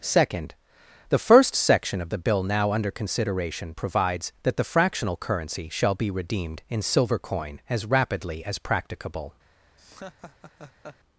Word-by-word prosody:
Second. - - +1 0.5
The - - +3
first 250 +3 +8
section 95 - +3
of 85 - -8
the 110 - -3
bill 100 +2 +1
now 105 +2 0
under 105 -1 -1
consideration 95 -6 -4
provides 90 +1 -2
that - - 0
the - - 0
fractional 165 - +1
currency 85 -5 -5
shall 100 +5 0
be 100 +1 -3
redeemed 90 -3 -6
in 115 -3 -3
silver 95 - +2
coin 75 -1 -7
as 120 -3 -2
rapidly 100 -10 -1
as - - -5
practicable. - - -5
100 Hz, 135 wpm, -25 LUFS, 85-110 Hz, 0.5 s, first